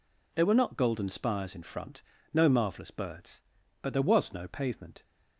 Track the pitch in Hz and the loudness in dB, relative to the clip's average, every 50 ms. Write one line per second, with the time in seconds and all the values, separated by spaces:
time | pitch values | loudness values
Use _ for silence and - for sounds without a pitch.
0 | _ _ _ _ _ _ _ 165 170 190 214 247 262 - - - 131 117 117 107 | _ _ _ _ _ _ _ 2 4 6 6 4 4 2 0 2 2 2 2 0
1 | 101 95 - - - 120 104 101 95 90 - 90 82 - - 90 87 87 - - | -2 -4 -4 -2 -2 -2 -2 -2 -4 -6 -8 -10 -14 -10 -10 -10 -10 -10 -14 -18
2 | _ _ _ _ _ _ - 156 165 151 131 123 110 98 - - 82 - - - | _ _ _ _ _ _ 2 4 6 6 6 4 4 0 -2 -6 -14 -12 -6 -6
3 | 98 90 78 90 - - - - _ _ _ _ _ _ _ _ - 135 117 135 | -6 -6 -6 -10 -14 -18 -18 -18 _ _ _ _ _ _ _ _ -8 -2 -2 0
4 | 131 160 226 208 - - - 90 87 87 - - 139 131 110 _ - - - - | 2 4 4 2 2 -2 -8 -8 -8 -8 -6 -4 -4 -4 -4 _ -10 -16 -16 -20
5 | _ _ _ _ _ _ _ | _ _ _ _ _ _ _